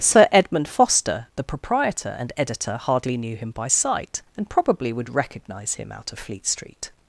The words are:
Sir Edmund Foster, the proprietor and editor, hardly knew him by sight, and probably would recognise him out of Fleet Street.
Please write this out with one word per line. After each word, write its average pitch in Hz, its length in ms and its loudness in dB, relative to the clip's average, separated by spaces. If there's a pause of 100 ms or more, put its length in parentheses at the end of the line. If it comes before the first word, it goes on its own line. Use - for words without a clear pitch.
Sir - 280 10
Edmund 170 360 4
Foster, - 680 2
the 165 80 -6
proprietor 208 720 -2
and 123 180 -8
editor, 117 420 -4
hardly 127 400 0
knew 117 180 -6
him 113 160 -8
by 113 180 -6
sight, - 540 -2 (160)
and 208 100 -4
probably 165 460 0
would 120 200 -6
recognise 104 600 -6
him 104 180 -10
out 104 220 -12
of 104 60 -14
Fleet - 280 -8
Street. - 420 -8 (180)